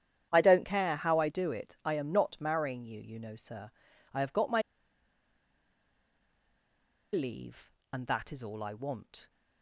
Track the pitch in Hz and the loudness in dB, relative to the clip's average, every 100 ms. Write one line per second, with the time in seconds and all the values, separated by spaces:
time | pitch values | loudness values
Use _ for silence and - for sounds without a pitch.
0 | _ _ _ 170 185 185 - 196 185 147 | _ _ _ 6 10 8 6 0 0 0
1 | 165 160 156 180 180 110 - - 156 151 | 2 2 2 0 -2 -4 -8 -8 -4 -2
2 | 143 196 196 - 151 160 147 123 117 107 | 2 2 2 -2 -2 0 -2 -6 -10 -12
3 | 110 113 113 110 - 117 107 _ _ - | -10 -10 -8 -8 -8 -10 -12 _ _ -20
4 | _ 135 139 - - 240 - _ _ _ | _ -4 0 0 2 0 -2 _ _ _
5 | _ _ _ _ _ _ _ _ _ _ | _ _ _ _ _ _ _ _ _ _
6 | _ _ _ _ _ _ _ _ _ _ | _ _ _ _ _ _ _ _ _ _
7 | _ 190 131 117 120 - - _ _ 131 | _ -2 -2 -6 -12 -16 -20 _ _ -10
8 | 123 117 - 139 113 107 104 107 139 120 | -4 -4 -4 -10 -10 -8 -8 -8 -8 -8
9 | 90 - - _ _ _ | -12 -20 -20 _ _ _